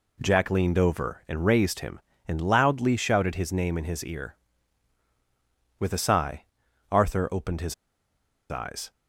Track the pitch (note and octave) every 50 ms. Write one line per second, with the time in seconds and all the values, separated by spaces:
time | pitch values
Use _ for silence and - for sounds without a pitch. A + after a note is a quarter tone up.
0 | _ _ _ - - F#2+ G2 F#2 F#2 - G2 F#2+ F#2 F2 E2+ F2+ F2+ F2 E2 -
1 | C#2 A#1+ - - _ - D#2 D#2+ E2 G2+ A#2 A#2+ G#2 F2 - - - A1+ G1+ -
2 | _ _ _ _ _ - E2 D#2+ E2 F#2 A2 A#2+ C3+ C#3+ C#3 B2+ A#2+ B2+ B2 A2+
3 | - - A2+ G2+ F#2 F#2 E2+ F#2+ F#2 D#2+ F#2+ F#2 F2+ F2 E2+ E2+ D#2 E2+ E2+ D#2
4 | - C2+ E2 C#2+ C2 A1+ _ _ _ _ _ _ _ _ _ _ _ _ _ _
5 | _ _ _ _ _ _ _ _ _ _ _ _ _ _ _ _ G2+ F#2 - F2
6 | - - G#2+ F2 D2+ C#2+ - - _ _ _ _ _ _ _ _ _ _ G2 G2+
7 | G#2 F#2+ - F#2+ F2+ - G2 F#2 - - F2 D#2 F2 E2 - _ _ _ _ _
8 | _ _ _ _ _ _ _ _ _ _ C#2 B1+ A1+ - G1+ - - - _ _
9 | _